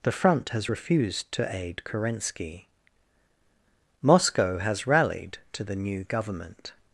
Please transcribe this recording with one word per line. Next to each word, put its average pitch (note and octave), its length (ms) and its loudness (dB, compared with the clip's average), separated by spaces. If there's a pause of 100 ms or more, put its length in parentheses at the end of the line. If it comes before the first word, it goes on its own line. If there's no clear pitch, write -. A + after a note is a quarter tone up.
The A#2+ 80 2
Front E3+ 380 2
has A2 220 -4
refused A2+ 640 0
to - 220 -4
aid F2+ 280 -8
Kerensky. G#2 840 -6 (1300)
Moscow A2 560 6
has G2+ 300 -2
rallied F#2+ 520 2 (120)
to - 120 -8
the G2+ 120 -6
new G2 300 -4
Government. G2 680 -8 (220)